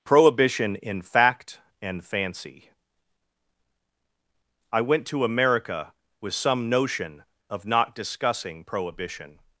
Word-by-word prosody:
Prohibition 135 -8 +5
in 100 -5 -8
Fact 120 +7 +3 0.2
and 90 -2 -7
Fancy 95 -4 -6 2.0
I 115 - +3
went 150 +7 +1
to 140 -4 -1
America 125 +1 0 0.3
with - - -8
some 125 -4 0
notion 125 - -1 0.3
of - - -9
not 115 +1 +2
discussing 80 0 -4
Prohibition. 85 -4 -8
115 Hz, 100 wpm, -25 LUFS, 95-125 Hz, 2.0 s, Prohibition